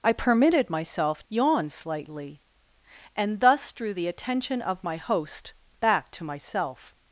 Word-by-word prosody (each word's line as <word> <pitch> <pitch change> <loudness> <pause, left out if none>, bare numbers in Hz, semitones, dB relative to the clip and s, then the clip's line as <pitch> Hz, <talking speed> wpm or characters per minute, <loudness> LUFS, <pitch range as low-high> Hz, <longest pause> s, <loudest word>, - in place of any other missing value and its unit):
I 225 - +5
permitted 260 - +4
myself 160 -1 -2
yawn 240 - +2
slightly 150 -2 -9 0.7
and 210 0 -2
thus 270 +3 +6
drew 220 -4 -5
the 175 -2 -4
attention 255 +6 -2
of 185 -4 -4
my 165 -2 -4
host 160 -1 -4 0.3
back 220 -4 +3
to 165 - -10
myself. 145 -1 -6
190 Hz, 135 wpm, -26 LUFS, 155-245 Hz, 0.7 s, thus